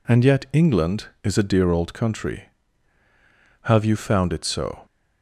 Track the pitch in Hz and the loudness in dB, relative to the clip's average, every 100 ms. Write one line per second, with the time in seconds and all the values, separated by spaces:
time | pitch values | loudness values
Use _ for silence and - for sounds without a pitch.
0 | - 120 127 135 - 147 170 101 82 104 | 2 4 4 2 0 2 2 2 0 -4
1 | - _ 101 104 98 95 90 85 85 - | -10 _ -2 -2 0 2 2 0 -4 -6
2 | 113 104 76 57 - _ _ _ _ _ | -6 -4 -8 -10 -18 _ _ _ _ _
3 | _ _ _ _ _ _ - 110 110 107 | _ _ _ _ _ _ 0 2 2 -2
4 | - 104 90 78 - - 62 - - _ | -2 -2 0 -4 -6 -6 -8 -10 -20 _
5 | _ _ | _ _